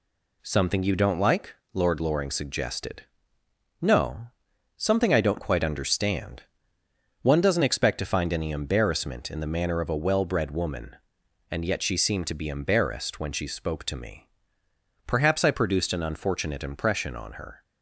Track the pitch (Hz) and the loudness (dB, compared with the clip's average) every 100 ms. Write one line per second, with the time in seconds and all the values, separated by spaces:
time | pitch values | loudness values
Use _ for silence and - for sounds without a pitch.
0 | _ _ _ _ - 104 92 95 95 92 | _ _ _ _ 0 2 2 2 2 2
1 | 101 85 101 185 - - _ 92 87 78 | 2 4 2 2 -4 -20 _ 2 2 2
2 | 80 76 71 - 73 69 62 - - - | 0 0 -2 -6 -6 -4 -6 -6 -10 -12
3 | - _ _ _ _ _ _ _ 180 175 | -18 _ _ _ _ _ _ _ 2 4
4 | 64 82 117 _ _ _ _ _ - 226 | 2 -6 -14 _ _ _ _ _ 0 2
5 | 220 131 101 - - 90 80 71 67 - | 4 4 4 0 0 2 2 -2 -4 -2
6 | 101 85 - 60 - _ _ _ _ _ | 0 -2 -6 -16 -20 _ _ _ _ _
7 | _ _ 123 156 190 170 139 - 113 - | _ _ 4 6 6 4 2 4 2 2
8 | 98 95 87 82 80 73 71 101 104 80 | 0 0 2 0 0 -4 0 2 2 0
9 | - 64 - 78 76 82 87 85 80 78 | -4 -8 -8 -6 -2 -2 0 0 -2 -2
10 | 85 98 92 92 76 76 85 65 58 - | 2 2 2 0 0 -2 -4 -6 -12 -18
11 | _ _ _ _ _ 85 85 92 - 87 | _ _ _ _ _ -4 -2 -2 -2 -2
12 | - 101 85 78 76 71 69 107 73 57 | 0 -2 -2 -4 -4 -4 0 2 0 -4
13 | - - 73 - 71 - 87 82 - 67 | -10 -8 -6 -6 -8 -6 -6 -4 -6 -8
14 | 57 50 _ _ _ _ _ _ _ _ | -10 -16 _ _ _ _ _ _ _ _
15 | - 123 151 156 156 - 104 92 - 87 | -2 2 2 4 2 2 2 2 0 -2
16 | 80 78 98 90 80 71 71 69 110 101 | -2 -2 -2 -2 -4 -6 -6 -2 0 0
17 | 76 58 53 53 - - _ _ | -4 -8 -12 -12 -14 -16 _ _